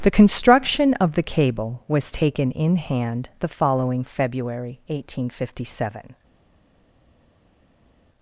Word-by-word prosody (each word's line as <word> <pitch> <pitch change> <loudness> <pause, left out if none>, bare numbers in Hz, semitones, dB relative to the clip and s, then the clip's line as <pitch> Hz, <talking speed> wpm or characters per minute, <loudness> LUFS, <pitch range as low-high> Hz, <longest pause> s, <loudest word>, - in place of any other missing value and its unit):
The 200 - +6
construction 250 +7 +6
of 185 -10 0
the 175 - +1
cable 125 -6 -2
was 150 -2 0
taken 140 -4 -1
in 160 +4 +1
hand 125 -6 -4
the 175 - -2
following 130 -3 0
February 125 -1 -5
(eighteen 135 -4 -6
fifty 125 0 -8
seven). 110 -3 -8
130 Hz, 110 wpm, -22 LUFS, 125-160 Hz, -, The